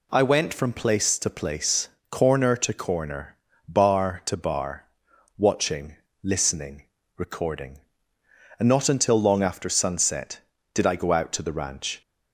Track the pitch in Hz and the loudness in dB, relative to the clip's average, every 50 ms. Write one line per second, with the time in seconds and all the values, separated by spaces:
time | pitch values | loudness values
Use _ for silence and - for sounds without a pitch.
0 | _ _ - 135 135 123 143 151 165 175 - - 139 123 117 - - 117 107 104 | _ _ 2 2 4 4 4 2 2 -2 -4 -2 -4 -4 -4 -2 0 0 2 2
1 | - - - - - 107 - - - 80 76 76 - 82 - - - - _ _ | 2 0 -2 -2 -4 -6 -6 -4 -6 -4 -4 -4 -2 -2 -2 -2 -4 -6 _ _
2 | _ _ - - 131 131 135 135 131 123 120 - - - - - - - 90 85 | _ _ 0 2 4 4 4 4 4 2 2 0 -2 -4 -4 -6 -4 -4 -4 -4
3 | 78 73 71 71 - - _ _ _ _ _ _ _ - 82 101 98 101 98 95 | -4 -6 -8 -10 -10 -14 _ _ _ _ _ _ _ 0 4 4 4 6 4 2
4 | 95 95 87 - _ - 101 85 - 80 76 71 67 69 69 - _ _ _ _ | 0 -2 -6 -6 _ -6 -6 -4 -4 -4 -4 -2 -4 -6 -8 -12 _ _ _ _
5 | _ _ _ _ _ _ _ - 98 101 - - - - 80 73 71 78 78 _ | _ _ _ _ _ _ _ 2 2 2 2 2 -4 -4 -4 -6 -8 -14 -18 _
6 | _ _ _ _ - 95 98 87 - - - 80 71 69 69 71 _ _ _ _ | _ _ _ _ -4 -2 0 0 0 0 -2 -2 -8 -12 -14 -18 _ _ _ _
7 | _ _ _ - 87 _ - - 87 80 76 71 69 65 67 - _ _ _ _ | _ _ _ -10 -10 _ -6 -6 -6 -6 -6 -8 -10 -14 -16 -20 _ _ _ _
8 | _ _ _ _ _ _ _ _ - - - _ 110 120 131 139 139 - 143 127 | _ _ _ _ _ _ _ _ -20 -20 -6 _ 4 4 4 4 4 0 0 2
9 | - - 117 110 104 101 101 98 98 92 - - - 92 - - - 92 87 82 | 2 4 4 4 6 4 4 4 2 0 -2 -4 -8 -2 -2 -2 -2 -2 -2 -2
10 | - - - 71 64 _ - - _ _ _ _ _ _ _ - 95 95 90 87 | -2 -2 -2 -6 -10 _ -16 -20 _ _ _ _ _ _ _ 2 2 2 2 2
11 | - 87 85 82 80 - - - 78 82 76 78 71 67 67 65 - - - - | 0 2 2 2 2 -2 -6 -6 -6 -6 -6 -6 -8 -8 -10 -8 -8 -10 -10 -10
12 | _ _ _ _ _ _ | _ _ _ _ _ _